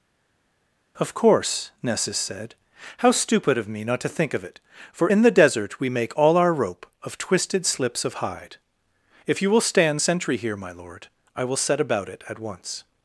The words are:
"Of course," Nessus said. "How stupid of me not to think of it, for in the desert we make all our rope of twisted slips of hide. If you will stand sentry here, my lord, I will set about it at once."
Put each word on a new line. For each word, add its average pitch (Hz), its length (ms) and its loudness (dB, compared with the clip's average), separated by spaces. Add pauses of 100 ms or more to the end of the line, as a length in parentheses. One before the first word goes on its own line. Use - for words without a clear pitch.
(960)
"Of - 140 -2
course," - 600 2 (100)
Nessus 107 340 -4
said. 107 380 -8 (440)
"How 247 140 4
stupid 170 460 2
of 101 100 -6
me 107 160 -8
not 120 160 -2
to - 80 -6
think 147 240 -2
of 95 120 -4
it, - 160 -18 (320)
for - 180 0
in 208 160 4
the 240 80 8
desert 127 480 4
we 131 100 -2
make 120 260 -4
all 156 220 6
our 175 160 4
rope 101 320 -4 (160)
of - 160 -12
twisted - 480 -2
slips - 400 -2
of 127 100 -4
hide. 87 420 -8 (680)
If 147 160 -2
you 196 80 0
will 226 120 4
stand 156 400 2
sentry 170 380 0
here, 104 200 -6
my 92 160 -12
lord, 87 340 -18 (300)
I 127 80 -2
will 131 120 -4
set 143 220 0
about 113 300 -2
it 101 200 -14
at 107 100 -12
once." 107 440 -12 (220)